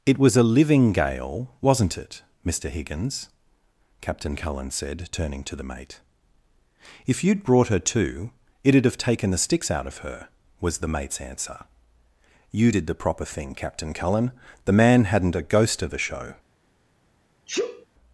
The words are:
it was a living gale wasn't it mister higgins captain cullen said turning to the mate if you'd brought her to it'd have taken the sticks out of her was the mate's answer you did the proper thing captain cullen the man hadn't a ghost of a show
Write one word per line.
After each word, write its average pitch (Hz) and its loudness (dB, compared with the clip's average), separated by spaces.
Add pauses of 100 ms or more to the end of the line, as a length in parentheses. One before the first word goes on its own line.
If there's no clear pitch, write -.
it 135 4
was 135 6
a 127 8
living 127 6
gale 71 -4
wasn't 127 2
it - -16 (220)
mister 80 -4
higgins 78 -8 (720)
captain - -6
cullen 67 -8
said 76 -10
turning 71 -6
to 71 -12
the 65 -12
mate 64 -16 (1080)
if - -2
you'd 202 2
brought 123 4
her 95 2
to 85 -4 (320)
it'd 135 4
have 120 2
taken 113 -2
the 90 0
sticks - -2
out 67 -4
of - -16
her - -14 (320)
was 87 -2
the 82 -4
mate's 73 -6
answer - -12 (880)
you 113 4
did 95 2
the 82 -6
proper 78 -2
thing 71 -10
captain 78 -10
cullen 110 -2 (320)
the 98 2
man 117 6
hadn't 92 2
a 87 -2
ghost 107 2
of 73 -6
a 69 -8
show - -8 (1800)